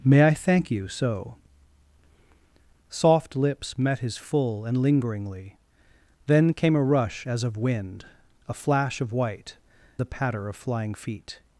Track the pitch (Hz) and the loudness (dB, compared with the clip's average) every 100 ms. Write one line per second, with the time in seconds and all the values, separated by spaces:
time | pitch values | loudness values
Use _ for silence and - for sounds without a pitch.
0 | 131 139 151 151 - 180 165 107 98 - | 6 8 6 4 2 2 2 -4 -6 -4
1 | 127 101 113 - _ _ _ _ _ _ | -4 -4 -10 -16 _ _ _ _ _ _
2 | _ _ _ _ _ _ _ _ _ - | _ _ _ _ _ _ _ _ _ 2
3 | 165 160 - 135 143 135 - - 131 139 | 4 4 2 -2 -2 -2 -10 -2 -2 0
4 | 120 - - 151 127 104 113 127 135 143 | -6 -8 -4 -2 0 -4 -2 0 4 2
5 | 120 104 101 95 95 _ _ _ _ _ | 0 -6 -8 -12 -16 _ _ _ _ _
6 | _ _ - 151 160 156 165 156 131 139 | _ _ 2 4 4 2 2 2 4 2
7 | 113 - 131 120 120 107 123 117 95 98 | 0 -6 -6 -4 -4 -2 -2 -2 -6 -14
8 | - _ _ _ - - - 139 135 - | -18 _ _ _ -12 -6 0 0 0 -4
9 | 120 120 120 95 - - _ _ _ - | -4 -2 -4 -6 -16 -20 _ _ _ -8
10 | 123 - 131 110 101 101 - 117 107 101 | -8 -2 -4 -2 -8 -8 -6 -4 -4 -8
11 | - 104 - - _ | -10 -10 -14 -20 _